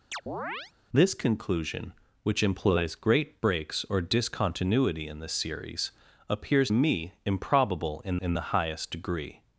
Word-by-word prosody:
This 180 +9 +7
conclusion, 105 - -2 0.3
which 105 0 +2
implies 90 -4 +2
great 145 +7 +2
breaks 85 -8 0
or 95 -1 +1
discontinuity 95 -2 +1
in 75 0 -11
the 80 - -10
series, - - -2 0.4
appears 130 +5 +2
me 105 - +2
improbable 95 - +1
in 90 -2 -1
in 90 -2 -1
the 85 - -2
highest 80 0 -1
degree. 85 -3 -5
95 Hz, 120 wpm, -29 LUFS, 85-115 Hz, 0.4 s, This